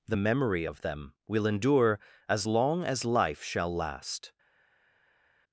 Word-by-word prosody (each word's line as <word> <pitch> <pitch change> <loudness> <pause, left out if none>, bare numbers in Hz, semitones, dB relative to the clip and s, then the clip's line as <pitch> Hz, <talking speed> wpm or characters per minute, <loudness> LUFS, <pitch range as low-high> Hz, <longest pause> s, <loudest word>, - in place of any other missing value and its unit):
The 110 - 0
memory 105 - +1
of - - -7
them 75 -1 -7
will 110 +1 0
endure 115 0 +4 0.3
as 105 +1 +1
long 135 +11 +2
as 130 -4 -1
life 120 0 +1
shall 85 0 -2
last. 80 -6 -6
110 Hz, 130 wpm, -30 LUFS, 85-120 Hz, 0.3 s, endure